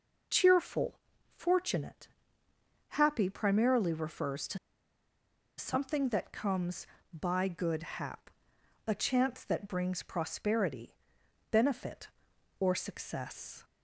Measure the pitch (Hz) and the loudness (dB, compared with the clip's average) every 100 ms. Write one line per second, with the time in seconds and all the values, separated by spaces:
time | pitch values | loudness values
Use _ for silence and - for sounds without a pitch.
0 | _ _ _ - 370 370 - 160 - - | _ _ _ 4 6 6 4 -4 -4 -6
1 | _ _ _ _ - 359 - 165 143 - | _ _ _ _ 2 2 2 -4 -4 -12
2 | - _ _ _ _ _ _ _ _ - | -20 _ _ _ _ _ _ _ _ 2
3 | 302 294 190 - 208 202 240 254 180 160 | 2 4 -2 0 2 4 4 4 2 -2
4 | 160 - 143 139 - - _ _ _ _ | -4 -2 -4 -4 -6 -10 _ _ _ _
5 | _ _ _ _ _ - - 262 277 294 | _ _ _ _ _ -14 -2 -2 0 0
6 | 269 202 - - 202 190 175 175 - - | 0 0 -2 -4 -2 0 -2 -6 -14 -20
7 | _ 160 180 185 190 170 170 160 160 - | _ -6 -2 0 0 0 -2 -2 -4 -6
8 | 143 - - _ _ _ _ _ - 208 | -6 -8 -16 _ _ _ _ _ -4 -2
9 | - 254 254 - - 233 202 180 180 180 | 0 2 2 -2 -4 -4 -2 -4 -2 -4
10 | - 180 160 - 208 226 196 127 113 _ | -6 -4 -4 -4 -2 0 0 -4 -12 _
11 | _ _ _ _ _ 214 262 - - - | _ _ _ _ _ 4 4 0 -8 -10
12 | - _ _ _ _ _ 185 180 - - | -18 _ _ _ _ _ 0 0 -4 -10
13 | - 135 127 - - - - _ | -8 -8 -8 -12 -16 -16 -20 _